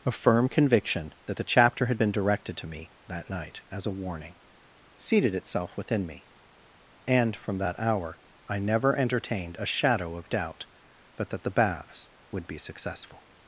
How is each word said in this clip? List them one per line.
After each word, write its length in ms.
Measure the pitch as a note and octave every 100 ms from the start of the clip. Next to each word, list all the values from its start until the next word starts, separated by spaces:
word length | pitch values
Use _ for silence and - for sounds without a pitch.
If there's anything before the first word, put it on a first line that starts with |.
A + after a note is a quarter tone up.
A 80 | -
firm 380 | - B2+ A2+ B2+
conviction 640 | - D3 A2+ - F2+ D#2 - -
that 100 |
the 80 | G2+
chapter 440 | - B2+ A#2+ - A#2+
had 120 | A2+
been 140 | G#2+
directed 440 | G2+ G2 G#2 - F2
to 80 | D#2+
me 240 | D#2 D#2 - -
that 240 | E2+ -
night 320 | F#2 D#2+ - -
as 160 | G2+ G#2
a 40 |
warning, 440 | G2 F#2 D#2+ D#2+ - - - - - -
seated 400 | - - A3 C3
itself 400 | F#2 - F2 F2+
within 300 | - - G#2+
me; 240 | F2+ D2+ - - - _ - _ - _ -
and, 280 | B2+ A#2
from 220 | G#2+ - F#2+
that 200 | F#2 F2+
hour, 400 | A2+ G#2+ E2+ E2 - - -
I 120 | G2+
never 360 | G2+ A2+ C3+
entertained 600 | C3+ B2 B2 - G#2 F2 F2
a 100 | G#2
shadow 500 | - C#3 A2 E2+ E2+
of 140 | -
doubt 360 | A2 E2 - - - - - - -
but 140 | G#2
that 140 | -
the 80 | G2
baths 580 | A2 G#2+ E2 - - - - -
would 160 | F#2+ E2
be 100 | D#2
successful." 680 | - - E2+ E2+ - - - -